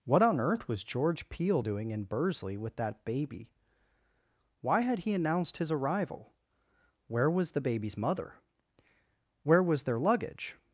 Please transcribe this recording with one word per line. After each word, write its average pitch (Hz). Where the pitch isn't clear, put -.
What 147
on 214
earth 180
was 110
George 151
Peel 175
doing 107
in 107
Bursley 104
with 110
that 107
baby? 131
Why 147
had 240
he 208
announced 170
his 160
arrival? 160
Where 123
was 175
the 143
baby's 113
mother? 135
Where 165
was 165
their 117
luggage? -